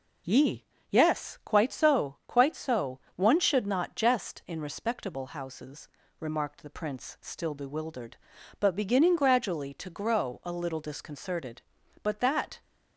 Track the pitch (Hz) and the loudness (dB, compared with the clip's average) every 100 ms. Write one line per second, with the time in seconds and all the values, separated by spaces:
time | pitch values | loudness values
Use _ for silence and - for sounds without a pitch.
0 | _ _ - 233 285 120 _ _ _ 208 | _ _ 0 2 2 -2 _ _ _ 4
1 | 339 - - - - 208 254 - 311 254 | 4 2 -8 -16 0 2 2 2 4 4
2 | 143 - - - 285 - - 226 135 131 | 0 -8 0 4 4 0 -2 0 0 -6
3 | _ - 196 320 - 269 202 185 170 - | _ 2 4 4 4 2 2 -2 -2 0
4 | 226 240 - - - 165 147 - 220 247 | 2 2 -4 -16 -8 -6 -6 -4 -6 -6
5 | 196 143 131 156 135 - 131 139 - _ | -8 -8 -8 -8 -10 -12 -16 -16 -20 _
6 | _ _ 156 156 147 - 147 - 156 131 | _ _ -4 -2 -4 -6 -16 -8 -6 -6
7 | - - - - 165 143 139 151 160 135 | -10 -16 -16 -6 -6 -4 -6 -6 -6 -8
8 | 117 - _ - - - 202 175 196 247 | -12 -14 _ -20 -20 0 0 2 2 6
9 | 349 339 269 254 220 160 139 135 185 170 | 6 6 4 4 2 -4 -4 -8 -12 -6
10 | 208 220 131 123 175 175 170 160 151 143 | 0 0 0 -4 -6 -4 -2 -4 -6 -10
11 | - 143 - 175 139 - _ _ _ _ | -10 -10 -6 -6 -6 -14 _ _ _ _
12 | 185 180 254 302 - - _ _ _ | -4 0 0 0 -4 -14 _ _ _